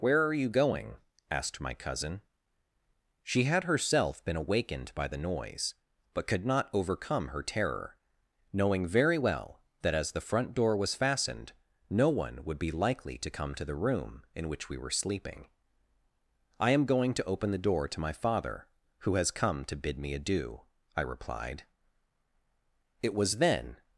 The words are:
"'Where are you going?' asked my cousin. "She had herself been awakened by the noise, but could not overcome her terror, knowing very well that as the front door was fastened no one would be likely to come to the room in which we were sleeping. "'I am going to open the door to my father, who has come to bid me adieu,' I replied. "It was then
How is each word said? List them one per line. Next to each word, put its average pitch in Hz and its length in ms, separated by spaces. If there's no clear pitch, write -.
"'Where 147 240
are 156 80
you 135 160
going?' 110 460
asked - 320
my 65 140
cousin. 73 460
"She - 220
had 170 220
herself 147 600
been 82 100
awakened 80 600
by 73 120
the 67 100
noise, 76 580
but 85 100
could 92 180
not 131 300
overcome 95 540
her 69 160
terror, 67 540
knowing 98 360
very 143 320
well 80 440
that 80 140
as 78 180
the 82 80
front 120 340
door 113 220
was 98 180
fastened 127 560
no 120 200
one 69 360
would 76 140
be 80 120
likely 80 480
to - 120
come 71 240
to - 100
the 71 100
room 73 480
in 80 100
which 76 220
we 69 80
were 64 140
sleeping. - 580
"'I 117 100
am 143 140
going 127 300
to - 100
open 95 260
the 98 80
door 90 300
to - 120
my 78 120
father, 104 560
who 95 160
has 90 180
come 73 320
to - 120
bid 71 220
me 71 160
adieu,' 71 460
I 78 60
replied. 62 640
"It 107 120
was 104 240
then 73 400